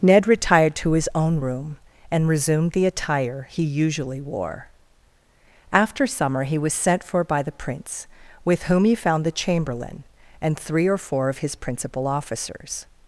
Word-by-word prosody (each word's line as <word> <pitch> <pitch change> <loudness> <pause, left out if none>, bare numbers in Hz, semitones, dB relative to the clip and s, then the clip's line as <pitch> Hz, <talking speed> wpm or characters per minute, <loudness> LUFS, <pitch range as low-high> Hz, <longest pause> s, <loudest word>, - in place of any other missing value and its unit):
Ned 195 +2 +8
retired 170 -9 +5
to 165 - 0
his 160 -1 +2
own 160 0 +1
room 135 +2 -5 0.3
and 165 -1 +2
resumed 160 +1 +2
the 185 +2 +2
attire 135 -7 -1
he 170 - -2
usually 150 -3 -1
wore. 140 -1 -7 1.1
After 220 +8 +4
summer 140 - -1
he 155 +3 -1
was 155 0 0
sent 180 -1 +2
for 180 -2 0
by 150 -4 0
the - - -7
prince, - - -9 0.4
with 175 -1 +2
whom 180 +3 +4
he 230 +2 +6
found 165 -7 0
the 165 - +1
chamberlain 155 -6 -3 0.4
and 155 -1 0
three 165 +3 0
or 195 +1 +3
four 135 -7 -2
of 135 -1 -4
his 150 -2 -4
principal 130 +1 -5
officers. 140 -5 -5
155 Hz, 165 wpm, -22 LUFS, 140-175 Hz, 1.1 s, Ned